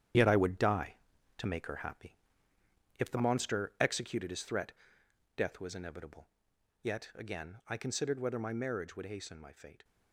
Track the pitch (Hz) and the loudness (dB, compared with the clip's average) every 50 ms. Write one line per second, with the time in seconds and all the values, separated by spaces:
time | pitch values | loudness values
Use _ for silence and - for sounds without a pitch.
0 | _ _ - 120 113 107 107 101 92 92 95 - 117 104 104 92 73 - - _ | _ _ 6 8 8 10 8 8 6 4 4 4 4 4 4 2 -2 -6 -10 _
1 | _ _ _ _ _ _ _ - - 101 87 82 - - 73 - - 76 73 _ | _ _ _ _ _ _ _ -4 -2 -2 -2 -2 -4 -6 -8 -6 -6 -8 -8 _
2 | - - _ _ _ _ _ _ _ _ _ _ _ _ _ _ _ _ _ - | -18 -20 _ _ _ _ _ _ _ _ _ _ _ _ _ _ _ _ _ -4
3 | 127 - - 120 120 123 123 123 - - 113 101 101 - _ _ 127 - - - | -2 -2 0 2 2 4 4 2 2 0 0 0 0 -4 _ _ 2 2 2 -2
4 | 123 - - 113 92 87 87 - - - 113 101 87 - - _ - - - _ | -4 -2 -4 -4 -2 -2 -6 -6 -4 -2 -2 -2 -2 -2 -10 _ -20 -20 -20 _
5 | _ _ _ _ _ _ _ - 104 87 - - 95 90 95 92 90 85 76 85 | _ _ _ _ _ _ _ 0 0 0 -2 -8 -10 -8 -8 -8 -8 -8 -8 -10
6 | 82 76 - - - _ _ _ _ _ _ _ _ _ _ _ _ 117 104 110 | -12 -12 -16 -20 -20 _ _ _ _ _ _ _ _ _ _ _ _ -4 -4 -4
7 | - - - - 113 107 104 82 80 82 95 117 _ - 117 110 - 131 123 - | -6 -12 -12 -12 -8 -8 -6 -6 -8 -10 -12 -16 _ -8 -8 -6 -4 -4 -2 -2
8 | 151 139 143 131 127 123 123 117 110 110 117 117 127 131 123 98 85 82 - 95 | 0 -2 -2 -2 -2 -2 -2 -2 -4 -2 -2 -2 -2 -2 -2 -4 -6 -6 -8 -10
9 | 95 95 104 98 - - 82 78 78 71 76 - - 76 78 _ - _ _ _ | -8 -8 -8 -8 -10 -12 -14 -14 -16 -18 -18 -18 -18 -20 -20 _ -20 _ _ _
10 | _ _ | _ _